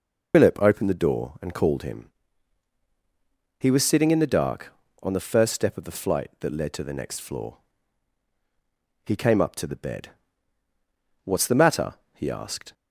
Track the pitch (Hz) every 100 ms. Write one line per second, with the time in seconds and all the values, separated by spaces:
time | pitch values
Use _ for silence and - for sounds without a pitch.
0 | _ _ _ 175 104 - 104 107 98 87
1 | 80 60 62 - 92 - 87 69 67 55
2 | 58 _ _ _ _ _ _ _ _ _
3 | _ _ _ _ _ _ 135 135 - 151
4 | 156 160 151 85 67 55 - _ _ _
5 | 95 92 - 117 113 - 101 - 85 -
6 | - 76 - _ 73 76 76 - 71 69
7 | 53 - - 65 55 - _ _ _ _
8 | _ _ _ _ _ _ _ _ _ _
9 | - - 120 107 82 - 76 65 69 50
10 | - _ _ _ _ _ _ _ _ _
11 | _ _ - 95 - 123 160 - - -
12 | _ _ 71 55 110 - - _ _